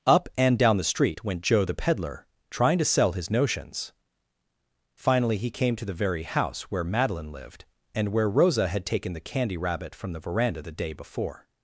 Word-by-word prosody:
Up 180 0 +6
and 130 -1 +5
down 115 -4 +6
the 95 - -2
street - - +1
went 95 -5 -4
Joe 105 0 +4
the - - -3
peddler, - - -2 0.2
trying - - +3
to - - +2
sell - - +5
his 90 -2 -6
notions. 120 +3 -1 1.0
Finally 125 - +2
he 120 +4 -4
came 125 0 0
to 115 - -8
the 100 - -5
very 90 -2 -2
house - - -2
where 90 - -4
Madeline 90 -5 -1
lived, 70 -3 -15 0.3
and 105 -1 -1
where 110 0 +2
Rosa 165 - +4
had 95 +2 -4
taken 90 -1 -2
the 80 - -8
Candy 110 - -3
Rabbit 85 -1 -4
from 95 - -8
the 80 - -8
veranda 85 +1 -1
the 80 - -11
day 80 0 -5
before. - - -8
100 Hz, 195 wpm, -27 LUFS, 85-120 Hz, 1.0 s, Up